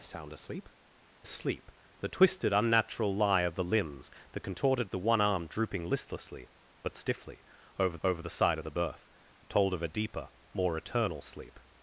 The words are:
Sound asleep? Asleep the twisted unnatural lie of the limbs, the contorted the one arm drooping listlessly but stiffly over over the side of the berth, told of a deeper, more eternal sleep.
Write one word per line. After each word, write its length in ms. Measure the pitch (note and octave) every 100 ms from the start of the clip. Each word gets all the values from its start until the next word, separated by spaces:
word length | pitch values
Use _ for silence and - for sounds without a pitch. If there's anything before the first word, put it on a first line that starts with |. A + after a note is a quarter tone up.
Sound 320 | - E2+ D2+
asleep? 340 | D2+ - F3 - - _ - - -
Asleep 500 | - - D3 D#2 - - - -
the 100 | G2
twisted 440 | - F#3 - G#2+
unnatural 600 | G2 A2+ A2+ - - G#2+
lie 260 | G2 G#2 F#2+
of 140 | F2
the 80 | E2+
limbs, 480 | F2+ G#2+ E2 C#2 - - -
the 80 | G2+
contorted 500 | - F#2 C#3 C3 G#2
the 120 | F#2+
one 220 | G2+ A2
arm 260 | G#2 F#2 E2
drooping 420 | - A2+ F2+ E2+
listlessly 580 | C3 - - - D2 - - - -
but 120 | -
stiffly 480 | - - - - - - - - -
over 200 | F#2+ E2
over 200 | F#2+ E2+
the 80 | G#2+
side 280 | - F#2 D#2+
of 80 |
the 80 | D#2
berth, 380 | E2 E2 - - - - - -
told 260 | G#2 G2
of 80 | F2+
a 60 | E2
deeper, 420 | A2 G#2+ - C2+ - -
more 240 | F#2+ F2+ D#2+
eternal 440 | - A#2+ G#2 D#2
sleep. 380 | - - B1+ - - -